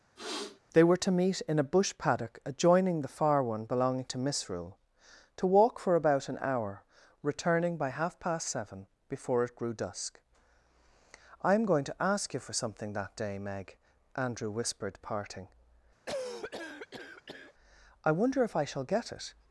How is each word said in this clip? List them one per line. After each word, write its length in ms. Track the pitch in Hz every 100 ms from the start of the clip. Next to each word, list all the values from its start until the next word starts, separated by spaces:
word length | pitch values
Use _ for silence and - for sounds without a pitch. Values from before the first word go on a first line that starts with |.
| _ - - - - - _
They 100 | 165
were 140 | 170 180
to 140 | -
meet 300 | 180 185 180 -
in 100 | 156
a 60 |
bush 280 | 139 185 196 -
paddock 420 | 156 120 113 -
adjoining 560 | - 135 170 180 190 165
the 140 | -
far 280 | - 156 143
one 220 | 123 107
belonging 400 | 110 123 127 131
to 140 | 127 127
Misrule, 600 | 131 135 - 90 87 - _ _ - - _
to 120 | - 185
walk 340 | 196 233 -
for 160 | - 170
about 320 | 151 139 -
an 100 | 131
hour, 440 | 135 127 104 98 _ - - _
returning 540 | 147 - 175 170 175 170
by 120 | 135
half 320 | 131 170 -
past 280 | 185 165 -
seven, 380 | 131 104 95 98 _ _
before 360 | 135 - 123
it 120 | 120 -
grew 180 | 117
dusk. 480 | 110 98 - - - _ _ _ _ _ _ _ _ _ - - -
"I 140 | 165 208
am 100 | 220
going 180 | 156 139
to 100 | -
ask 360 | 180 202 - 131
you 40 |
for 140 | -
something 400 | 110 120 104 107
that 220 | 104 95 -
day, 240 | 107 98
Meg," 380 | 101 98 92 - _ _ _
Andrew 380 | - 127 113 110
whispered 480 | 107 117 - 101 -
parting. 460 | - 107 101 - 92 - _ _ _ _ - 571 508 480 453 - 320 294 - - - - - - - _ - - - _
"I 100 | 156
wonder 320 | 156 247 269
if 120 | 226 170
I 80 |
shall 200 | 143 143
get 280 | 131 208 -
it." 220 | - - - _